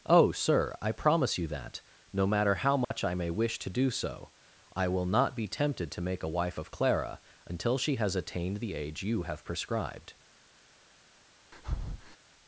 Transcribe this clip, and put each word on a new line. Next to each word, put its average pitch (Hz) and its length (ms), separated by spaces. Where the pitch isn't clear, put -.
"Oh, 160 240
sir, 107 500
I 110 120
promise 151 440
you 87 100
that, 69 340
no 98 140
matter 104 300
how 135 200
much - 280
I 92 100
may 87 160
wish 107 300
to - 100
do 123 220
so, - 400
I 92 120
will 92 180
not 110 300
be 117 120
tempted 131 440
to - 100
make 90 220
a 80 60
wife 87 300
of - 140
Clara 80 480
until 117 300
she 135 200
has 101 180
attained 92 420
the 104 180
age 76 280
you 101 200
have 85 200
prescribed. - 720